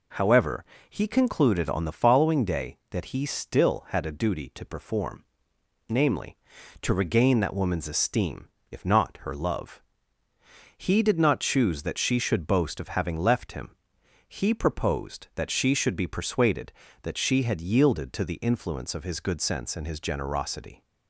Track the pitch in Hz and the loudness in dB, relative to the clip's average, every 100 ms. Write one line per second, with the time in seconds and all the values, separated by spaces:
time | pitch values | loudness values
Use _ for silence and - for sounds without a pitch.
0 | _ - 101 123 80 60 - - _ - | _ -2 4 4 4 -6 -10 -20 _ -4
1 | 214 262 254 - 135 87 78 - 80 - | 0 2 2 4 4 4 0 0 -2 2
2 | 120 127 160 156 92 73 64 - _ 92 | 4 4 4 2 0 -2 -4 -12 _ -8
3 | - 131 139 - - 127 160 57 - 87 | -4 -6 -4 -6 0 2 4 0 -4 -4
4 | 78 76 107 78 65 - - 76 - 110 | -4 -4 -4 -4 -8 -12 -12 -12 -4 -4
5 | 69 - _ _ _ _ _ _ - 117 | -2 -8 _ _ _ _ _ _ -4 2
6 | 143 80 50 - _ - - - - 95 | 2 0 -6 -16 _ -20 -20 -8 -2 0
7 | 87 113 131 123 95 98 92 87 76 73 | 2 4 6 4 2 0 0 0 -2 -4
8 | - 117 90 50 - _ _ - 92 107 | -2 0 -2 -4 -16 _ _ -8 2 2
9 | 90 - - 71 87 78 50 - _ _ | 2 -6 -8 -4 -2 -4 -6 -18 _ _
10 | _ _ _ _ _ - - _ - 202 | _ _ _ _ _ -20 -20 _ 0 2
11 | 208 165 160 127 - 139 110 76 80 - | 4 4 4 2 0 2 2 2 -2 -2
12 | - 123 - 107 78 95 80 - 85 95 | 0 0 2 -2 2 2 2 -4 -4 -2
13 | 85 80 92 123 - - 57 _ _ _ | -2 0 2 2 -2 -12 -12 _ _ _
14 | _ _ _ - 202 226 175 - 104 69 | _ _ _ -2 0 2 0 0 0 0
15 | 50 - - - 80 - 131 139 127 87 | -4 -16 -12 -8 -4 0 0 2 0 -2
16 | 87 - - - 120 73 60 _ - _ | -4 -4 -6 2 2 2 -8 _ -20 _
17 | 82 - - 135 120 90 87 117 147 82 | -8 -4 0 0 0 -2 0 4 4 2
18 | 65 - 92 85 117 120 - 69 - 82 | -4 -4 -4 -2 -2 -2 -2 -6 -6 -8
19 | 78 80 - 82 - 80 58 87 78 78 | -8 -6 -4 -4 -4 -4 -6 -8 -6 -6
20 | - 71 69 71 67 - 50 52 _ _ | -4 -4 -2 -4 -4 -10 -12 -20 _ _